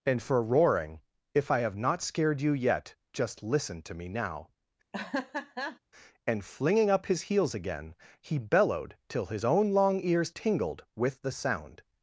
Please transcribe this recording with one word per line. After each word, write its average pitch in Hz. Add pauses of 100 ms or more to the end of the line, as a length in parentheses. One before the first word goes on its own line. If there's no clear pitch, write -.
And 127
for 127
roaring, 110 (320)
if 143
I 127
have 107
not 131
scared 156
you 147
yet, 120 (180)
just -
listen 104
to -
me 87
now!" 92 (1800)
And 110
flinging 202
up 190
his 175
heels 196
again 82 (260)
he 156
bellowed 110 (140)
till -
his 104
own 196
long 196
ears 170
tingled 110 (100)
with 131
the 135
sound. 78 (220)